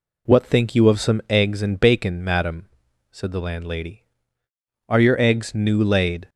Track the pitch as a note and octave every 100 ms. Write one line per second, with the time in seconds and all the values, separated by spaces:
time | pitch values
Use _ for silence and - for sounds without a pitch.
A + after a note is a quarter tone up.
0 | _ _ - A#2+ - B2+ A#2 A#2+ A2 G#2+
1 | - A2 - G#2+ G2+ G2+ G#2 F#2+ A#2 A#2+
2 | G2 F2 F2+ F2 E2+ E2 F2 _ _ _
3 | _ - F#2+ F#2 F2 E2+ E2+ E2 E2 G2+
4 | _ _ _ _ _ _ _ _ _ A#2
5 | A#2 B2+ A#2 A2+ A2+ G#2+ G#2 G#2 G#2 G2
6 | F2+ E2+ -